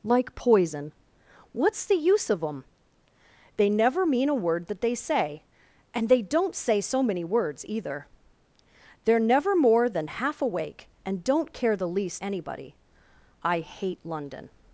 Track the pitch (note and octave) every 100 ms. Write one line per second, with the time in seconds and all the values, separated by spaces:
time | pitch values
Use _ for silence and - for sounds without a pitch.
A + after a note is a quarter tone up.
0 | G#3 B3 B3 - B3 G#3+ E3+ D3+ D3+ _
1 | _ _ _ - - - E4+ - - F#4
2 | D#4 G4+ - F#3 D3+ C#3+ - _ _ _
3 | _ _ _ _ - - G#3 G#3 A#3 D4+
4 | F4+ B3 C4+ C#4 E3+ E3+ E3+ G3+ A#3 A#3+
5 | - C#4+ D3+ D3+ _ _ _ _ _ A#3+
6 | A3 B3+ G3+ D#4 F#4 - - G#3 - C4
7 | B3+ F3+ E3+ A3+ E3 D3 - A3 D#3+ C#3+
8 | - - _ _ _ _ _ _ - -
9 | - A#3 A3 C4 F4+ F#4+ B3+ A3+ A#3+ F3+
10 | D#3 - C4 - C4 F3 D3+ - - _
11 | - F#3+ G#3 D4 D4+ - A#3 G3 F3+ F#3
12 | F#3+ - G3 F#3+ D#3 - C3+ _ _ _
13 | _ _ _ _ E3+ E3+ E3 - F#3+ F3
14 | E3 D#3+ C#3+ - - _ _